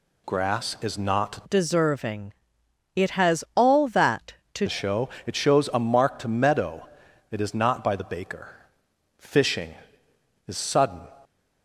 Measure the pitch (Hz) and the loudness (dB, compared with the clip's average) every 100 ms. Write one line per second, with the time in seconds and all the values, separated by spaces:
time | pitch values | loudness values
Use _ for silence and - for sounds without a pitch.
0 | _ _ - 95 95 107 - - 110 101 | _ _ -6 -2 0 -2 -4 -6 -8 -4
1 | 98 98 104 - - 196 165 170 160 139 | 0 0 0 -8 -2 -2 2 0 0 0
2 | 117 107 101 - _ _ _ _ _ - | -6 -8 -12 -18 _ _ _ _ _ -2
3 | 190 190 175 165 - - 254 285 285 202 | -2 2 2 2 -2 2 4 4 2 2
4 | 147 113 - - _ - 202 - 101 101 | 2 2 -10 -20 _ -6 -4 -2 -2 -2
5 | 131 - - - 147 143 139 123 117 120 | -4 -8 -8 0 4 4 4 -2 2 4
6 | 139 - 117 113 135 143 85 80 - - | 2 0 -6 2 2 2 -2 -10 -18 -20
7 | - _ _ 107 104 113 117 127 - 98 | -20 _ _ -6 -4 0 0 2 -2 -2
8 | 95 87 95 - - - _ _ _ _ | -4 -8 -8 -12 -14 -20 _ _ _ _
9 | _ _ - 147 131 - 82 80 - _ | _ _ 0 2 2 -2 -8 -14 -20 _
10 | _ _ _ _ - 95 - 147 131 85 | _ _ _ _ -12 -10 -2 0 0 -2
11 | 85 - _ _ _ _ | -18 -20 _ _ _ _